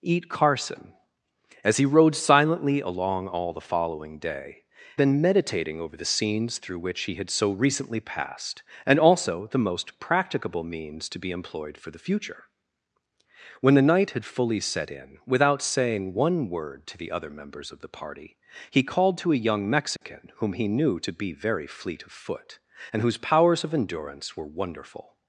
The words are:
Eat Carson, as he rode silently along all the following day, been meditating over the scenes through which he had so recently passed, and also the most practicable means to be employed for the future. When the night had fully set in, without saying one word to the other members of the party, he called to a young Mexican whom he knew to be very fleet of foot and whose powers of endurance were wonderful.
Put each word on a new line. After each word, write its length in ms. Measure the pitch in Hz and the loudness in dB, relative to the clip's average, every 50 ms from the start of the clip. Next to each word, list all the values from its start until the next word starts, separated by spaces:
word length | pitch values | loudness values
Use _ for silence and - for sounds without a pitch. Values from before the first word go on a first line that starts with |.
| - | 0
Eat 260 | 180 170 175 - _ | 0 0 0 -2 _
Carson, 640 | - - 151 147 139 117 - - - - - - - _ _ _ _ _ _ _ _ _ _ _ - - - | 0 4 4 4 4 2 -2 -8 -10 -12 -14 -20 -20 _ _ _ _ _ _ _ _ _ _ _ -20 0 2
as 140 | 101 107 | 2 4
he 80 | - 139 | 4 4
rode 300 | 139 143 160 160 160 147 | 6 8 8 8 8 4
silently 680 | - - - 139 143 151 156 160 - - 143 143 143 | 2 4 6 6 8 8 4 0 0 0 0 0 2
along 460 | - 90 90 90 90 95 95 92 92 | 0 -2 -4 -2 -2 0 0 -2 -4
all 260 | 98 90 87 87 85 80 | -4 -4 -2 -4 -4 -6
the 80 | - | -8
following 560 | - - 90 85 85 82 82 76 76 78 78 | -6 -2 0 0 0 0 -4 -6 -8 -12 -12
day, 460 | 76 82 82 73 69 69 71 - - _ _ _ - - - - | -8 -6 -6 -6 -6 -10 -12 -18 -20 _ _ _ -20 -20 -8 0
been 240 | - 139 139 139 143 | 2 4 4 4 4
meditating 640 | 160 180 196 196 - - - 87 78 78 78 80 | 4 4 4 4 2 2 -2 -2 -2 -2 -6 -6
over 160 | 85 78 76 | -8 -8 -8
the 80 | 80 85 | -8 -4
scenes 540 | - - - 110 107 107 110 117 117 - - | -4 -2 0 0 0 0 0 -2 -2 -4 -10
through 180 | - - 90 | -8 -8 -8
which 240 | 85 85 92 87 - | -6 -4 -6 -4 -4
he 140 | - - 90 | -6 -6 -6
had 160 | 92 95 - | -6 -6 -6
so 180 | - - 107 101 | -2 0 0 0
recently 500 | 98 95 123 139 135 - 135 - 117 110 | 2 2 2 0 0 -2 -6 -6 -6 -6
passed, 640 | - - - 80 67 67 - - - - - - _ _ - - - | -6 -6 -8 -6 -6 -8 -8 -12 -12 -12 -12 -14 _ _ -20 -6 2
and 140 | 139 139 160 | 2 4 6
also 480 | 156 165 180 170 - - 85 87 101 | 6 6 6 4 0 -4 -4 -4 -6
the 100 | - - | -2 -2
most 400 | 131 110 95 87 90 - - _ | 0 0 0 -2 -4 -8 -12 _
practicable 680 | _ - - 165 185 180 - - 123 - 95 - 87 82 | _ -2 0 0 0 0 -2 -6 -6 -6 -4 -6 -6 -6
means 460 | 85 85 80 78 76 76 80 - - | -6 -8 -8 -8 -10 -10 -12 -12 -10
to 80 | - | -10
be 140 | - 90 92 | -8 -8 -6
employed 460 | 87 90 85 - - 80 76 76 73 | -6 -6 -8 -8 -10 -10 -10 -10 -12
for 120 | - - 80 | -14 -16 -16
the 80 | 78 | -16
future. 460 | 82 - - 196 208 - - - - - _ _ _ _ _ _ _ _ _ _ _ _ _ _ _ _ _ _ - - - - - | -12 -4 -4 -4 -4 -4 -8 -14 -16 -20 _ _ _ _ _ _ _ _ _ _ _ _ _ _ _ _ _ _ -20 -20 -20 -10 2
When 140 | - 131 139 | 6 6 8
the 80 | 139 | 8
night 300 | 135 151 165 190 196 190 | 8 6 6 4 2 0
had 140 | - 123 110 | -2 -8 -8
fully 340 | - - - 123 117 110 98 | -6 -2 -2 0 0 0 -2
set 320 | - - - 82 76 71 | -2 -4 -4 -6 -6 -6
in, 260 | 73 67 65 - 69 - _ | -10 -14 -14 -18 -20 -20 _
without 380 | 131 127 127 143 143 143 135 - | 0 4 4 4 4 4 0 -2
saying 500 | - - 139 127 120 113 101 95 92 87 | -4 -2 0 0 0 0 -2 -4 -4 0
one 340 | 104 135 170 180 170 131 | 0 2 2 2 0 -2
word 380 | 90 87 85 78 73 67 69 73 | -2 -4 -6 -6 -8 -12 -14 _
to 120 | - - | -18 -12
the 120 | - 85 - | -12 -8 -6
other 220 | 85 87 80 76 | -6 -6 -6 -8
members 400 | 73 73 73 71 71 73 71 - | -14 -14 -16 -14 -14 -14 -14 -14
of 100 | 73 - | -16 -16
the 60 | - | -18
party, 500 | - - - 76 76 73 - 78 - _ _ _ _ - - - - | -18 -14 -12 -12 -12 -12 -14 -18 -20 _ _ _ _ -20 -20 -20 0
he 140 | - 139 131 | 2 2 2
called 340 | - - 180 185 196 185 | 2 2 2 2 2 2
to 140 | 175 - 175 | 0 0 0
a 140 | 151 123 107 | 0 2 2
young 220 | 113 107 104 98 | 2 0 2 0
Mexican 640 | 101 127 151 - - - - _ - - - _ - _ | 0 0 0 0 -4 -10 -10 _ -16 -18 -18 _ -20 _
whom 180 | - 113 104 90 | -4 -4 -4 -2
he 140 | 87 110 | -2 -2
knew 320 | 101 107 131 160 143 92 85 | 0 2 2 2 2 0 0
to 120 | - - | -4 -8
be 200 | 85 - 104 92 | -6 -6 -8 -8
very 340 | 80 - - 110 110 85 73 | -8 -4 -4 -2 -2 -2 -6
fleet 380 | 69 - - - 95 82 - - | -10 -14 -8 -8 -8 -8 -8 -12
of 80 | - | -20
foot 480 | - - - - 85 - - - - _ _ _ _ - - - | -20 -14 -8 -8 -8 -8 -8 -20 -20 _ _ _ _ -20 -12 -6
and 100 | - 110 | -2 0
whose 160 | 113 120 110 | 0 0 0
powers 460 | - - - 156 160 170 175 170 165 - | -2 0 2 4 6 6 6 4 2 -2
of 100 | 156 160 | -2 -2
endurance 640 | 151 107 - 87 80 76 71 71 71 - - - | -2 -2 -2 -4 -8 -8 -10 -12 -12 -14 -12 -10
were 80 | - 78 | -10 -12
wonderful. 720 | 76 78 87 95 90 80 71 69 - - - - _ _ _ _ | -10 -6 -6 -6 -6 -6 -12 -16 -14 -16 -18 -18 _ _ _ _